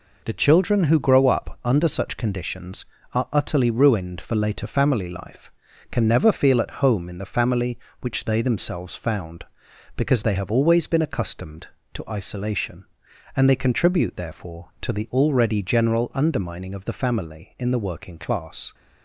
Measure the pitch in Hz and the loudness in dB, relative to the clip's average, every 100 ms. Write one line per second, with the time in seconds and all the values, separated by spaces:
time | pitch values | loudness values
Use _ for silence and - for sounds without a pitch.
0 | _ _ - 107 - 165 180 208 151 160 | _ _ -8 0 4 4 4 2 4 2
1 | 127 131 135 87 - - 120 139 165 - | 4 4 4 2 -2 -6 0 2 2 0
2 | 117 - 110 92 - 90 90 - - _ | -4 -2 -4 -2 -6 -8 -10 -10 -12 _
3 | - 123 127 147 - 143 123 113 143 107 | -6 -4 0 -2 2 2 2 6 6 4
4 | 90 90 - 110 107 104 104 - 143 123 | -2 -8 -4 0 0 -2 -4 0 2 0
5 | 90 87 - - - _ _ - - - | -2 -8 -12 -18 -20 _ _ -20 -4 0
6 | 110 120 214 - 139 123 104 - 139 104 | 4 4 4 4 2 2 0 0 2 2
7 | 87 87 95 - 123 123 123 120 - _ | -2 -10 -4 0 0 0 -2 -6 -14 _
8 | 127 - - 110 120 107 - 90 90 - | -6 -4 -2 0 0 0 -2 -6 -8 -6
9 | - 104 82 82 - _ _ - - - | -4 -4 -6 -12 -16 _ _ -20 -12 -4
10 | 117 120 117 98 95 117 151 170 165 165 | 2 2 2 -2 0 2 4 2 2 0
11 | 156 - 110 - 82 78 - _ _ - | 0 -2 -4 -6 -10 -12 -16 _ _ -14
12 | - 107 - 101 107 104 - 90 - _ | -8 -6 -4 -4 -4 -4 -6 -12 -20 _
13 | _ - - - 135 131 135 117 175 180 | _ -20 -6 2 4 4 2 2 2 2
14 | 110 - 85 - 90 82 - _ - 104 | -2 -4 -10 -10 -12 -12 -14 _ -4 -4
15 | 107 127 151 135 113 104 92 117 113 113 | -2 2 2 4 2 0 2 2 2 0
16 | 120 135 156 135 87 87 92 98 107 - | -2 0 0 0 -4 -6 -8 -8 -8 -4
17 | 127 117 82 78 80 - 123 123 101 82 | -2 -2 -4 -12 -18 -6 -2 0 -2 -6
18 | - 82 - 104 80 - - _ _ _ | -10 -10 -4 -4 -4 -12 -12 _ _ _